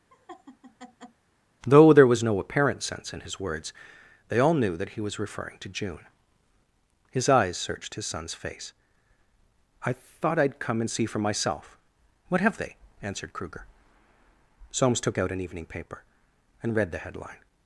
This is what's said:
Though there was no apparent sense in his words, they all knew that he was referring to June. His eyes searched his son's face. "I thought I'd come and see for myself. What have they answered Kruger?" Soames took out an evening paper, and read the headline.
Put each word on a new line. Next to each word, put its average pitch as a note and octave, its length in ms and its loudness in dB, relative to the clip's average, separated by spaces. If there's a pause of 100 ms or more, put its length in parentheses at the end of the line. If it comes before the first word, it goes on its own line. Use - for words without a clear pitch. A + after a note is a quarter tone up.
(1600)
Though D3+ 300 10
there C#3 140 10
was A#2 160 2
no G#2+ 160 0
apparent C#3 420 -2
sense - 320 -12
in E2 60 -12
his - 180 -14
words, D#2 340 -8 (580)
they G#2+ 100 0
all D#3 140 4
knew G#2 220 0
that G2 140 -6
he - 100 -10
was G#2 200 -6
referring - 400 -8
to - 80 -14
June. F#2 380 -10 (1040)
His B2+ 180 -2
eyes G#2+ 280 4
searched - 380 -10
his A2 120 -10
son's - 280 -10
face. - 380 -12 (1120)
"I C3 80 -2
thought - 480 -4
I'd C#3+ 180 2
come A2+ 220 -2
and A2+ 100 -2
see A#2 160 -2
for G#2+ 140 -6
myself. G#2 580 -4 (520)
What F3+ 100 0
have G#3 180 0
they - 200 -10 (220)
answered F#2 320 -10
Kruger?" - 360 -12 (1040)
Soames B2 280 2
took A2 200 -2
out F#2 100 -2
an F#2 100 -6
evening E2+ 260 -10
paper, - 360 -14 (640)
and A#2 100 -2
read G#2 160 0
the - 160 -10
headline. - 320 -14 (280)